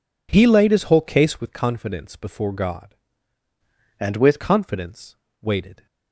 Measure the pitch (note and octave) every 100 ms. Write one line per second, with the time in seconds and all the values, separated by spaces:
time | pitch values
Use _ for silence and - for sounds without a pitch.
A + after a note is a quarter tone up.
0 | _ _ _ F#3 A#3+ G#3+ G#3 G#3+ - D#3+
1 | - C#3+ D#3 - A#2+ - B2 A#2+ A2 F2
2 | - - - - G#2 G2 F#2 F2 - _
3 | _ _ _ _ _ _ _ _ _ _
4 | G2+ G#2 C3+ - - G#3 F#3+ F#2+ F2 G#2+
5 | - _ _ _ G#2+ G2+ - - _ _
6 | _